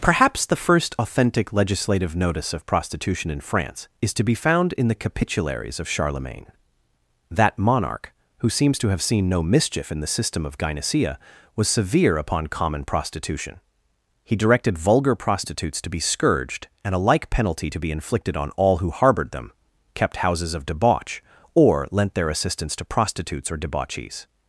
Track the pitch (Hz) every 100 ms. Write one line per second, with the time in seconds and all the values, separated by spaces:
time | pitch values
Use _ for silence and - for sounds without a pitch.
0 | - 170 262 - - 165 - 170 - -
1 | 110 - 123 117 104 104 98 101 - 98
2 | 90 85 87 85 - 80 - 90 - 82
3 | - 90 85 73 - 104 69 - - _
4 | 107 - 110 113 156 170 180 - 120 107
5 | 104 - - - 76 60 53 60 80 -
6 | 76 69 65 - - _ _ _ _ _
7 | _ _ _ - 104 - 101 127 71 55
8 | - _ _ _ 117 - 143 139 110 95
9 | - 110 92 90 82 135 - - - 78
10 | 76 - - - 76 71 78 73 - 151
11 | 90 67 - - _ - 107 - 95 151
12 | 147 78 73 85 78 - 82 73 69 82
13 | - 78 - 76 - - _ _ _ _
14 | _ _ _ 107 107 120 - 85 85 120
15 | 139 117 - 98 - 76 82 - 95 85
16 | - - 151 78 64 - - _ 104 92
17 | 101 160 - - 104 80 78 82 80 78
18 | - 113 - 78 73 - 95 87 90 -
19 | 131 92 69 67 58 _ _ _ _ -
20 | 107 - 92 85 85 82 71 78 117 87
21 | - - _ - _ 170 139 71 67 98
22 | 101 - 82 78 87 - 78 - - -
23 | 107 - 85 73 - 78 78 71 64 -
24 | 53 - - _